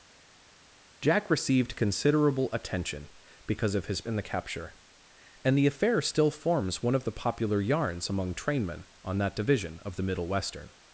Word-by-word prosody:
Jack 210 -3 +3
received 130 -5 +3
considerable 135 +5 +3
attention 80 -9 -4 0.4
because 105 -1 -1
of 100 -1 -1
his 95 -3 -3
in 115 -2 -3
the 105 - -2
capture, - - -6 0.7
and 130 +1 +4
the 140 0 +6
affair 205 +12 +3
still 155 -1 +3
forms 150 - -1
one 120 +2 +3
of 130 - 0
the 115 - -3
popular 110 -2 -1
yarns 100 - 0
among 95 -2 -2
trainmen 105 -11 -2 0.2
on 95 +1 -3
that 100 -1 -1
division 105 - +1
of 100 -3 -10
the 95 - -4
Middle 95 -2 -2
Western. 100 +2 -4
110 Hz, 160 wpm, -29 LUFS, 95-140 Hz, 0.7 s, the